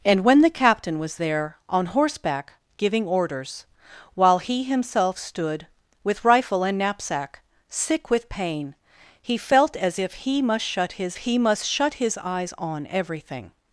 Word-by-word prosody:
And 200 -1 +5
when 260 +5 +9
the 330 - +7
Captain 225 - +3
was 160 0 -6
there 155 -2 -3
on 185 -1 +1
horseback, 175 - -1 0.2
giving 215 +2 0
orders, 165 -7 -3 0.5
while 185 -1 +6
he 250 +6 -3
himself 250 -8 0
stood, 160 -3 -6 0.4
with 205 +2 -3
rifle 235 -6 +5
and 195 +1 0
knapsack, 195 -8 -4 0.3
sick 320 -2 -2
with 235 -1 0
pain, 150 -7 -6 0.5
he 240 -1 -2
felt 275 +6 +4
as 185 0 -2
if 185 -1 -3
he 270 +1 -2
must 225 -3 0
shut 180 -3 -2
his 180 -2 -6
he 245 -1 -1
must 215 -4 +2
shut 290 +1 +1
his 230 -4 -1
eyes 180 -1 -5
on 155 -3 -7
everything. 155 - -6
190 Hz, 155 wpm, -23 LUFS, 165-240 Hz, 0.5 s, when